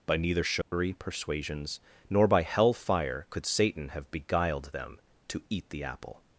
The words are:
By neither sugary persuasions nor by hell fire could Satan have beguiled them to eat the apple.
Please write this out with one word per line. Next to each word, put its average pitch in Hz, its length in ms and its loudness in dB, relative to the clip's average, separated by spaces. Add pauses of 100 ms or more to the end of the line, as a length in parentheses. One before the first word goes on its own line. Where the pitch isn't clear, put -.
By 80 120 2
neither 85 260 2
sugary 90 500 -2
persuasions 76 840 -6 (300)
nor 101 180 6
by 98 140 6
hell 110 320 4
fire 76 560 -2
could - 160 -8
Satan 80 440 0
have 73 220 -10
beguiled 78 600 -2
them 67 280 -10 (280)
to - 220 -6
eat 98 200 -6
the - 140 -6
apple. - 400 -10 (140)